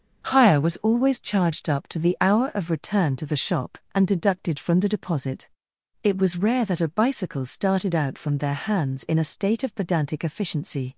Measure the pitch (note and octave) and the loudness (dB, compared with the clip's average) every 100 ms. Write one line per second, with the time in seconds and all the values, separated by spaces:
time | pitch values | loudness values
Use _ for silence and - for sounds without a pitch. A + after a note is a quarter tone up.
0 | _ _ - C4 A#3 D3 D#3+ - A3 A#3 | _ _ 0 6 6 6 2 0 0 2
1 | C4+ C4 - G3+ F3 D#3+ - C#3+ - D#3 | 2 0 -2 2 2 0 -2 -4 -4 0
2 | E3+ - F#3+ G#3+ C4 G#3 E3 D#3+ - G3+ | 0 2 2 2 0 -4 -4 -4 -2 0
3 | D#3+ C3 C#3+ D3 - D#3+ G#2+ - _ G3 | 0 -2 -4 -4 0 -2 -2 -12 _ 0
4 | F#3+ F3+ G3+ F#3 - D3 - E3+ G3 G#3 | 2 2 0 -2 -4 -4 0 2 2 -2
5 | - D3+ C3 - - _ _ _ _ _ | -2 -4 -2 -6 -12 _ _ _ _ _
6 | G#3 F#3+ F#3+ F3 G#3 B3+ G3+ F3 D#3+ - | -2 2 0 2 0 0 0 0 -2 2
7 | B3+ - - C#3 C3 - G3 F#3+ F#3+ D#3+ | 0 0 -4 -4 -6 -2 0 0 0 0
8 | C#3 - D3 C#3+ C#3+ C#3+ - G3+ C3+ C3+ | -2 -4 -4 -2 -2 -4 -2 0 0 -4
9 | - D#3+ D#3 - G3 A3+ B3+ - F3 E3+ | -2 0 0 -2 -2 0 -2 -6 -2 0
10 | D3 D3+ D#3+ - F3 D3+ - C#3+ B2+ | 0 -2 -4 -4 -4 -4 -4 -6 -6